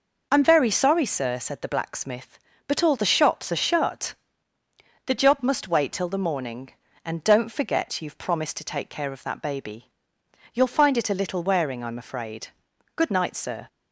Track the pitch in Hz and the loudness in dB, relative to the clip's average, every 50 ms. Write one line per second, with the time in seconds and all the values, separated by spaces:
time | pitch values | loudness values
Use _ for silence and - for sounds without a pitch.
0 | _ _ _ _ _ _ 294 285 277 - 330 320 262 220 202 - - 269 320 349 | _ _ _ _ _ _ 2 4 6 6 6 6 6 2 2 2 4 4 4 4
1 | 285 - - - 139 127 123 123 - - 143 - - - - 131 - _ - - | 2 -2 -2 -2 -2 -2 -2 -4 -6 -8 -8 -6 -6 -4 -2 -4 -4 _ -8 -10
2 | - 139 127 127 - _ - - _ _ _ _ _ - - - 349 320 277 - | -8 -8 -8 -10 -12 _ -20 -20 _ _ _ _ _ -4 -2 2 2 2 2 2
3 | 214 - - - 311 240 - _ - - 175 - - - 339 330 277 131 - _ | 0 0 2 4 4 4 4 _ -6 -4 -4 -2 0 0 2 2 0 0 -2 _
4 | - - - _ _ _ _ _ _ _ _ _ _ _ _ _ _ _ _ _ | -10 -10 -10 _ _ _ _ _ _ _ _ _ _ _ _ _ _ _ _ _
5 | _ - 262 - 269 277 285 - 247 247 269 - - 190 170 151 147 127 - - | _ -4 -2 4 6 4 4 4 2 0 0 -2 -2 0 2 2 2 0 -2 -4
6 | 180 175 185 196 190 170 151 135 127 120 117 123 135 131 _ _ _ _ _ _ | -4 -2 -2 -2 0 0 -2 -2 -4 -6 -8 -10 -12 -14 _ _ _ _ _ _
7 | _ 165 165 165 - - 208 226 226 233 - - 254 - 143 - - - - - | _ -6 -6 -2 4 6 6 6 4 -2 -4 -4 -2 0 -2 -2 -2 -4 -8 -8
8 | 160 147 - _ - - 175 156 156 - - - - - - 143 - _ - - | -8 -10 -10 _ -2 -2 0 0 -2 -6 -8 -10 -10 -6 -6 -6 -6 _ -8 -6
9 | 147 139 135 - - 139 - 123 - 147 143 139 - 110 107 117 _ _ _ _ | -6 -6 -6 -8 -8 -8 -8 -6 -4 -6 -6 -4 -8 -10 -12 -12 _ _ _ _
10 | _ _ _ _ _ _ _ _ - - _ 233 254 247 - - 294 285 269 247 | _ _ _ _ _ _ _ _ -20 -10 _ 0 0 2 4 4 4 4 4 2
11 | - - 202 185 196 - - 180 170 190 196 180 160 139 131 120 120 117 117 120 | 0 0 -2 -2 -2 -2 -4 -4 0 0 2 2 2 0 -2 -6 -6 -6 -6 -8
12 | 120 - - 123 117 110 110 110 - - _ _ _ _ _ _ _ _ _ - | -10 -8 -8 -8 -8 -8 -10 -12 -14 -16 _ _ _ _ _ _ _ _ _ -2
13 | 220 - 196 185 180 - - - - 127 117 110 - - _ _ _ _ | -2 0 2 0 0 -2 -4 -6 -6 -6 -6 -8 -10 -16 _ _ _ _